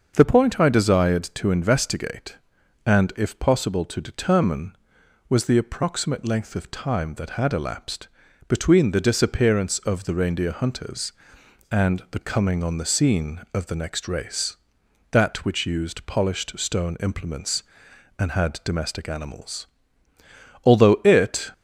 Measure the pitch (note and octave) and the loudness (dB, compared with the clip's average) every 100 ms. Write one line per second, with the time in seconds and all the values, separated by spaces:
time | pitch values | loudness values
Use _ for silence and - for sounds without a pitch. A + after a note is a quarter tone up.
0 | _ - D3 A#3+ C4 - D#3 A#2 G#2 F#2 | _ 4 6 6 4 2 4 4 4 4
1 | F2+ F2 - - G2+ F2+ F2 C3+ - - | 4 2 -4 -4 0 0 2 0 0 -6
2 | - - - - _ _ _ _ - G2+ | -8 -10 -16 -20 _ _ _ _ 2 2
3 | F#2+ - G#2+ - - B2+ A2 F#2 E2+ - | 2 -2 -6 -2 0 0 0 -4 -4 -8
4 | E2+ - - F#3 A#2 C#2+ E2+ _ _ _ | -10 -8 0 2 2 -2 -8 _ _ _
5 | _ _ _ B2 - A#2+ A2+ - E3+ - | _ _ _ 0 2 0 0 -6 -6 -4
6 | - C#3 A2+ A2 G#2+ G2 - - C#3 A2 | -6 -6 -4 -4 -4 -12 -12 -10 -4 -4
7 | D#2+ D2 E2 - C3+ F#2+ C2+ A1 - - | -4 -8 -10 -4 -4 -2 -6 -10 -12 -14
8 | - _ _ _ _ A2+ E3 F3+ B2+ F#2+ | -14 _ _ _ _ -2 4 6 6 2
9 | G#2 - A#2+ - A#2+ G#2 F#2+ - - F#2 | 0 2 -2 2 2 2 -2 -4 -4 -4
10 | - F2 F2+ F2 F2 - B2+ - - - | -4 -2 -2 0 -4 -2 -6 -4 -12 -10
11 | - _ - - _ _ _ G#2+ F#2+ F#2 | -12 _ -20 -20 _ _ _ 0 2 0
12 | - - - - G2 F2 E2+ E2 E2+ - | -4 -10 -4 0 0 0 -2 -4 -4 0
13 | D3 F#2+ D2+ D#2+ - G2+ F2 E2 E2 - | 2 2 -2 -10 -6 -6 -6 -8 -6 -8
14 | - E2+ - - - - _ _ _ _ | -6 -8 -6 -8 -8 -10 _ _ _ _
15 | _ A#2 G#2+ - G#2 - - E2+ E2 - | _ 2 2 -2 -6 -4 -4 -4 -6 -10
16 | - - F#2+ F#2 - - - F#2+ E2+ E2 | -6 -2 -2 -4 -10 -8 -4 -2 -4 -4
17 | G2 - E2+ C#2 - - _ _ - - | -6 -6 -8 -10 -6 -8 _ _ -20 -20
18 | _ - F#2+ G2 E2 - - E2+ D#2 - | _ -6 -2 0 -2 -4 -6 -4 -6 -10
19 | - D#2 D2 - - - - _ _ _ | -10 -10 -10 -14 -14 -14 -14 _ _ _
20 | _ _ _ - - - B2 A2+ G#2+ G#2 | _ _ _ -20 -20 0 4 8 8 8
21 | G3+ D3 F#2 - - - | 6 6 4 -4 -12 -14